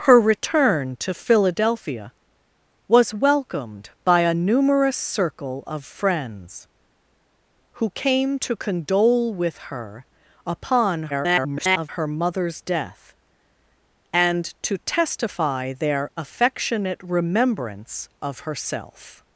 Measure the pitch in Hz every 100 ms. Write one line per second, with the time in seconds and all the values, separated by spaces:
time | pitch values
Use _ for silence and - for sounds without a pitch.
0 | - 247 214 214 - 311 262 160 131 123
1 | - 180 - 226 190 170 220 233 - 120
2 | 104 _ _ _ _ _ _ _ - 233
3 | 233 208 277 294 262 156 117 104 - _
4 | - 175 170 170 180 254 277 277 269 -
5 | - - 170 - 139 135 - 151 135 -
6 | 196 170 127 101 90 - - _ _ _
7 | _ _ _ _ _ _ _ - 220 -
8 | 277 262 269 277 - 226 - 180 151 196
9 | 226 240 233 190 175 - - 135 110 107
10 | - _ _ _ - 170 - 247 214 165
11 | 156 139 151 180 135 143 - 185 156 -
12 | 156 151 175 185 175 - - 170 104 -
13 | - _ _ _ _ _ _ _ _ _
14 | _ 175 175 175 170 - - 196 - -
15 | 330 - 220 - 151 131 131 131 151 139
16 | 143 - 151 - 247 - - 220 190 185
17 | 175 175 170 196 254 190 117 101 110 -
18 | - _ 143 131 - 147 - 127 82 -
19 | - - _